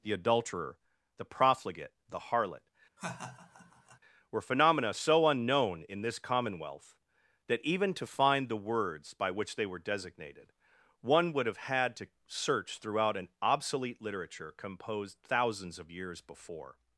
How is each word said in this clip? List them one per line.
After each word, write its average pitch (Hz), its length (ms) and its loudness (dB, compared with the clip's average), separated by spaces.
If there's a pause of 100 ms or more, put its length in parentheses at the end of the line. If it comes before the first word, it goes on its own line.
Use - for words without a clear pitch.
The 107 100 0
adulterer, 90 640 0 (400)
the - 80 -10
profligate, 98 680 2 (140)
the 87 120 -8
harlot, 101 400 -2 (1700)
were 110 100 -4
phenomena 135 520 4
so 156 340 6
unknown 120 600 2
in 98 140 -8
this 113 180 -4
commonwealth, 92 800 -4 (500)
that 120 160 0
even 185 300 0
to - 140 -6
find 135 440 2
the 113 80 -2
words 101 580 -4
by 95 180 0
which 98 240 -4
they 113 100 -2
were 92 140 -6
designated 85 720 -8 (500)
one 160 300 4
would 135 160 2
have 104 120 -4
had 127 360 0
to 101 140 -12 (180)
search - 520 -2
throughout 107 360 2
an 92 140 -6 (120)
obsolete 127 600 0
literature 90 560 -8
composed 101 680 -8
thousands 101 560 -2
of 80 100 -16
years 87 320 -10
before. 80 580 -16 (180)